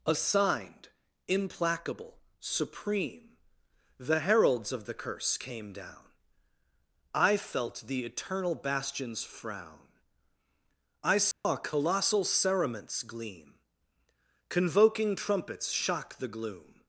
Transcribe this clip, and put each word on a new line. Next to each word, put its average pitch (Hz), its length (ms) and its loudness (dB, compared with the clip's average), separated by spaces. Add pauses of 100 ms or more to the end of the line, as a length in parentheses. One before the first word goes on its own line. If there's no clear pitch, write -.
Assigned, 156 800 0 (380)
implacable, 170 880 -2 (220)
supreme, - 960 -4 (640)
The 143 220 2
heralds 156 500 4
of 113 140 -6
the 117 100 -6
Curse - 420 -4
came 110 360 -10
down: 90 320 -14 (1080)
I 185 240 4
felt 123 480 -4
the 127 180 -2
eternal 175 520 -4
bastions' 135 680 -4
frown; 90 680 -10 (1120)
I 190 160 4
saw - 360 0
colossal 180 680 0
cerements 160 800 0
gleam. 107 560 -10 (880)
Convoking 208 680 6
trumpets - 540 -2
shock - 460 -2
the 127 140 -6
gloom. 104 460 -8 (120)